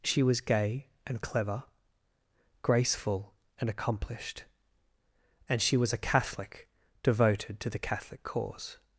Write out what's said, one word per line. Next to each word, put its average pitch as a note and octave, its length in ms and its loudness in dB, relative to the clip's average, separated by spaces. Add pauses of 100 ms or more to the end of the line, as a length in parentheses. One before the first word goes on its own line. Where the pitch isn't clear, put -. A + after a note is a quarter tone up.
She - 200 2
was B2+ 180 4
gay A2 460 0 (180)
and A#2+ 160 -4
clever, G#2+ 420 -2 (1000)
graceful A2+ 720 2 (260)
and A2+ 100 0
accomplished. - 760 -6 (1040)
And A#2+ 120 0
she - 140 2
was A#2+ 160 2
a A#2+ 60 -2
Catholic, - 720 -2 (340)
devoted A2 560 2
to - 100 -4
the G#2+ 100 -6
Catholic - 440 -8
cause. - 560 -8 (200)